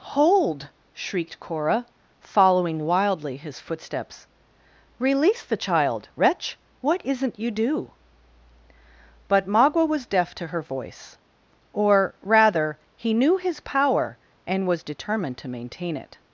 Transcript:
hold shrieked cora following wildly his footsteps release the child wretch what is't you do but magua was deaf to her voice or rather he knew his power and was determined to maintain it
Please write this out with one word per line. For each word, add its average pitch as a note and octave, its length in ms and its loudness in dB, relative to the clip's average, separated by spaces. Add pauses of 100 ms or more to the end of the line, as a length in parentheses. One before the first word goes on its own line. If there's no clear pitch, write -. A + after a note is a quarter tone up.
(140)
hold C#4 540 2 (240)
shrieked - 460 -6
cora E3 460 -2 (340)
following F3+ 680 2
wildly E3+ 520 -2
his C#3+ 220 -12
footsteps - 680 -10 (720)
release C#4 480 0
the A3+ 100 -2
child C#3+ 600 -2
wretch - 420 0 (220)
what E4 260 -2
is't B3+ 320 -4
you A3+ 140 -4
do A3 420 -2 (1300)
but G3 200 2
magua C#4 400 4
was D4+ 200 -2
deaf F3+ 280 0
to E3+ 120 -8
her D#3+ 160 -4
voice - 560 -10 (520)
or G3+ 520 2
rather F#3+ 560 2 (160)
he A3+ 180 -4
knew C#4 240 2
his F4+ 220 -4
power F#3 580 0 (280)
and F#3+ 200 -2
was F3 180 -2
determined D#3 560 -6
to C3 100 -10
maintain B2 480 -8
it - 200 -14 (160)